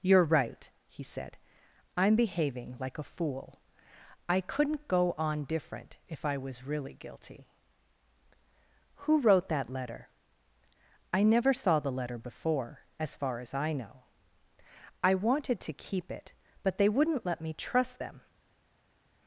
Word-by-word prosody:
'You're 190 Hz, -1 st, +8 dB
right,' 150 Hz, -7 st, +1 dB, 0.2 s
he -, -, -11 dB
said, -, -, -4 dB, 0.6 s
'I'm 195 Hz, +4 st, +5 dB
behaving 155 Hz, -, 0 dB
like 130 Hz, +2 st, -6 dB
a 150 Hz, -, -4 dB
fool; 145 Hz, -4 st, -6 dB, 0.7 s
I 180 Hz, +2 st, +3 dB
couldn't 295 Hz, -, -1 dB
go 180 Hz, -1 st, +3 dB
on 155 Hz, -1 st, -1 dB
different 160 Hz, +2 st, -6 dB
if 160 Hz, -2 st, -9 dB
I 145 Hz, -1 st, +1 dB
was 130 Hz, -2 st, -8 dB
really 145 Hz, -1 st, -4 dB
guilty. -, -, -14 dB, 1.6 s
Who 310 Hz, +1 st, +5 dB
wrote 195 Hz, -8 st, +6 dB
that 140 Hz, -7 st, -1 dB
letter? 130 Hz, -3 st, -7 dB, 1.0 s
I 190 Hz, -, +4 dB
never 235 Hz, +5 st, +6 dB
saw 175 Hz, -10 st, +3 dB
the 140 Hz, -2 st, -3 dB
letter 125 Hz, -1 st, -4 dB
before, 125 Hz, +2 st, -4 dB
as 155 Hz, -3 st, -3 dB
far 130 Hz, -4 st, -3 dB
as 125 Hz, +1 st, -6 dB
I 150 Hz, +3 st, 0 dB
know. 130 Hz, -2 st, -8 dB, 1.0 s
I 185 Hz, +1 st, +6 dB
wanted 245 Hz, +6 st, +1 dB
to 155 Hz, -, -3 dB
keep 185 Hz, +5 st, -5 dB
it, -, -, -10 dB, 0.3 s
but 190 Hz, -, 0 dB
they 200 Hz, 0 st, +6 dB
wouldn't 285 Hz, +3 st, +2 dB
let 175 Hz, -2 st, -2 dB
me 160 Hz, 0 st, -4 dB
trust 250 Hz, +8 st, 0 dB
them! -, -, -9 dB
160 Hz, 145 wpm, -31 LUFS, 135-200 Hz, 1.6 s, You're